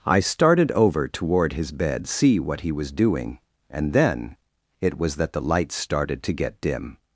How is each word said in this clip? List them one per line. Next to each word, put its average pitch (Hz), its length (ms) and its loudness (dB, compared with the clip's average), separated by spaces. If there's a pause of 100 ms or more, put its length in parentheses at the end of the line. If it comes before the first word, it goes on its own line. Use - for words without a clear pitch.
I 92 140 4
started 165 520 4
over 78 360 2
toward 82 460 0
his 73 180 -6
bed 69 360 -4
see 127 320 4
what 73 220 -4
he 82 100 -2
was 73 200 -4
doing 71 480 0 (300)
and 73 240 -2
then 69 420 2 (460)
it 90 160 0
was 76 200 -2
that 78 160 -2
the 73 80 -4
lights 80 340 -2
started 73 480 -4
to 92 100 -4
get 69 260 -6
dim!" 60 380 -6 (180)